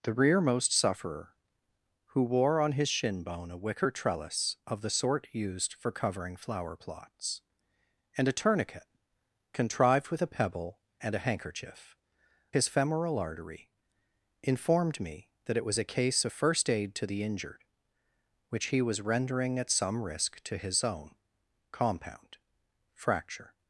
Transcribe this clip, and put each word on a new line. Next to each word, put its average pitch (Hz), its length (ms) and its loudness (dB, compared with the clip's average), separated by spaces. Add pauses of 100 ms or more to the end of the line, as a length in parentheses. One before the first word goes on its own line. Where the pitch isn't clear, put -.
The 113 100 0
rearmost 135 600 6
sufferer 90 640 0 (680)
who - 180 2
wore 127 360 4
on 151 120 2
his 143 180 0
shin 98 320 0
bone 87 300 -8
a 87 60 -10
wicker 110 340 0
trellis - 760 -2
of 107 160 -4
the 107 80 -4
sort 131 420 0
used 98 420 -4
for - 180 -4
covering 90 460 -4
flower 87 380 -6
plots, - 680 -10 (760)
and 131 100 2
a 135 60 2
tourniquet, 180 540 0 (680)
contrived 127 560 4
with 160 120 -4
a - 120 -2
pebble 87 460 -2 (220)
and 110 120 -2
a 101 80 -2
handkerchief, - 720 -6 (560)
his 135 180 2
femoral 156 480 0
artery 82 520 -6 (720)
informed 165 600 2
me 82 300 -8 (120)
that 117 140 0
it - 80 -2
was 107 120 0
a 110 60 0
case - 400 0
of 113 80 -4
First - 400 2
Aid 104 260 0
to 101 120 -4
the 101 160 -4
Injured, 107 400 -6 (840)
which - 180 -2
he 131 160 2
was 107 180 0
rendering 127 560 0
at 123 140 -2
some 107 300 0
risk - 420 -6
to 98 140 -6
his 92 260 -2
own 90 320 -4 (560)
(compound) - 680 -4 (560)
fracture. - 600 -4 (140)